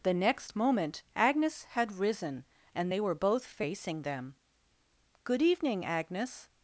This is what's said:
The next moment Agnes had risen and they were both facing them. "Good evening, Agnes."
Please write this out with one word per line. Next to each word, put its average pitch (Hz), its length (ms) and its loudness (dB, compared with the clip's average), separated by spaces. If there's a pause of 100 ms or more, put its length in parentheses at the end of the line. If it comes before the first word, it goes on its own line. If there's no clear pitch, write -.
The 185 100 4
next 190 420 0
moment 214 480 0 (120)
Agnes 294 560 2
had 233 220 0
risen 185 520 -2 (280)
and 175 180 -2
they 185 100 0
were 196 160 0
both 208 300 2
facing 156 580 -6
them. 135 320 -6 (880)
"Good 247 180 0
evening, 311 440 2
Agnes." 175 640 -4 (140)